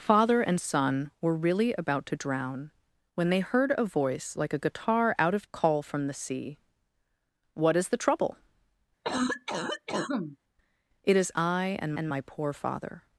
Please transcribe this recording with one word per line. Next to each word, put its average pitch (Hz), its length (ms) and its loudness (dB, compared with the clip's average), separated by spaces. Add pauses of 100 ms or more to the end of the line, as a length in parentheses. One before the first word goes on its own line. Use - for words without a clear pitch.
Father 226 400 6
and 180 180 2
son 135 520 0 (100)
were 165 140 2
really 185 420 2
about 143 300 -4
to - 80 -4
drown 135 560 -6 (420)
when 170 160 0
they 185 100 2
heard 254 380 2
a 240 80 2
voice 135 500 -2
like 151 160 -2
a 147 60 0
guitar 226 640 0
out 175 160 4
of 208 160 -6
call 151 300 2
from 143 260 -4
the 139 60 -6
sea: 131 440 -8 (960)
"What 160 220 4
is 180 140 0
the - 100 0
trouble?" - 380 0 (2750)
"It 196 140 4
is 185 180 2
I 180 480 0
and 151 160 -4
and 156 140 -4
my 139 100 -4
poor 147 320 -4
father." 139 520 -8 (140)